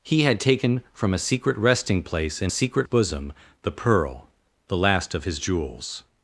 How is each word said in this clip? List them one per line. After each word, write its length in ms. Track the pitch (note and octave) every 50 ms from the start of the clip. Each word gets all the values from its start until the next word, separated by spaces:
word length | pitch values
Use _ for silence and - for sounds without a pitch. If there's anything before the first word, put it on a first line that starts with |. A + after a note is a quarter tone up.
| _
He 200 | - D#3 D#3 D3
had 160 | C#3+ A#2 G2
taken 420 | - C3 C3+ - - B2 B2 B2+ - _ _
from 200 | - - G2 F#2
a 60 | F2
secret 380 | - - C3+ B2+ - C3+ -
resting 460 | - G#2 B2 B2 - - - G2+ F2+ E2
place 380 | - - D#2+ D#2+ D#2 - -
in 100 | G2 F2+
secret 380 | - - C3 B2+ - C#3 B2+
bosom 500 | - - A#2+ G#2+ F2+ E2 C#2+ C#2+ C#2+ - - - - _ _
the 100 | - -
pearl, 580 | E2 - - A#2 A2 F#2 D2+ C2+ C2 B1+ - _ _ _ _ _ _ _ _
the 100 | - G2
last 360 | F2 F#2 G2+ G2 F2+ - - -
of 100 | E2+ D2+
his 160 | F#2+ E2 D2+
jewels. 640 | - - F#2 E2+ D2 C2 A#1+ B1 - - - - _ _ _ _